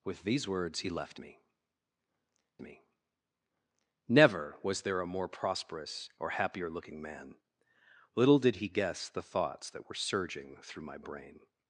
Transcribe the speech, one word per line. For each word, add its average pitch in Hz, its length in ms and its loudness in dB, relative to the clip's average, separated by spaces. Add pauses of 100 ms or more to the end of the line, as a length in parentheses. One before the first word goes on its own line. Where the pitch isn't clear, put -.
With 87 200 -8
these 113 240 0
words 90 320 -2
he 98 100 -4
left 80 300 -6
me - 220 -18 (1200)
me. - 220 -16 (1200)
Never 117 540 6
was 98 220 0
there 95 180 0
a 90 60 -2
more 92 220 -2
prosperous - 800 -6 (100)
or 82 120 -4
happier 92 380 -2
looking 80 320 -10
man. 69 360 -12 (800)
Little 135 240 8
did 120 180 4
he 101 120 -2
guess 90 400 -2
the - 140 -6
thoughts - 480 -4
that - 180 -14
were 87 60 -12
surging 71 680 -4
through - 220 -12
my 71 140 -12
brain. 73 440 -12 (280)